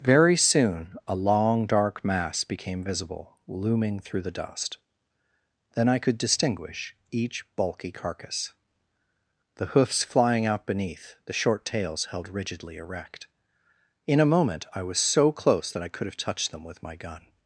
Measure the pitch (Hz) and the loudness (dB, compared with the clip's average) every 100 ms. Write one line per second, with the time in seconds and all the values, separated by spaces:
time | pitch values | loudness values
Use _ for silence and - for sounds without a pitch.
0 | 127 135 165 175 - 156 117 82 85 - | 8 8 8 6 4 4 4 2 -8 -12
1 | - 95 98 107 110 113 107 107 104 - | -4 0 4 6 6 2 4 4 2 0
2 | 101 95 82 - - 95 - 92 92 90 | 0 2 0 -4 -6 -6 -4 -6 -4 -4
3 | 85 82 80 _ - 95 107 113 107 101 | -6 -10 -12 _ -10 -4 0 2 2 -2
4 | - 98 90 87 80 - - - _ _ | -4 -4 -4 -6 -8 -6 -8 -8 _ _
5 | _ _ _ _ _ _ _ - 117 127 | _ _ _ _ _ _ _ 0 2 2
6 | 131 113 120 - 151 87 78 - - _ | 0 0 0 0 0 -2 -8 -12 -12 _
7 | _ 120 117 - - - 92 - 92 - | _ -4 -4 -6 -10 -2 -2 -2 -12 -8
8 | 87 82 - - - _ _ _ _ _ | -8 -8 -10 -10 -10 _ _ _ _ _
9 | _ _ _ _ _ - 98 139 131 - | _ _ _ _ _ -8 2 4 4 0
10 | - 135 120 117 110 107 - 98 95 - | 0 4 4 4 2 0 -2 -2 -2 -8
11 | - - - - 123 107 - 113 90 80 | -18 -18 -8 -2 0 0 -2 -4 -4 -6
12 | - 92 90 98 92 85 82 82 85 90 | -6 -8 -6 -8 -8 -10 -12 -14 -10 -10
13 | 85 - - _ _ _ _ _ _ _ | -12 -18 -20 _ _ _ _ _ _ _
14 | - 147 151 170 139 78 - 98 92 90 | 0 2 4 2 2 -2 -8 -8 -4 -2
15 | - 156 147 151 - 92 - 87 87 - | 0 2 2 2 0 2 -2 -8 -8 -8
16 | 101 - - 92 - 78 82 87 82 80 | -8 -6 -8 -6 -6 -8 -14 -12 -14 -12
17 | 85 80 _ _ | -14 -16 _ _